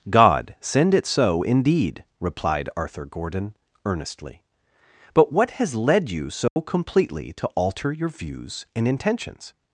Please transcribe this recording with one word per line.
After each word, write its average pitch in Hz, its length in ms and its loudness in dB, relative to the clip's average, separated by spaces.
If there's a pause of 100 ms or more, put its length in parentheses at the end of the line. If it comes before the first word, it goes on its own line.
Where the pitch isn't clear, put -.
"God 95 500 6
send 180 360 2
it 185 100 0
so, 90 380 2
indeed," 131 600 0 (160)
replied 78 560 -4
Arthur 78 300 -8
Gordon, 85 500 -8 (300)
earnestly. 76 560 -6 (720)
"But - 180 6
what 202 220 2
has 170 240 -2
led 139 340 2
you 78 200 -4
so - 320 -2
completely - 720 -2
to - 140 -6
alter 95 440 -2
your 160 160 -6
views - 680 -10
and 117 140 0
intentions?" - 640 -4 (220)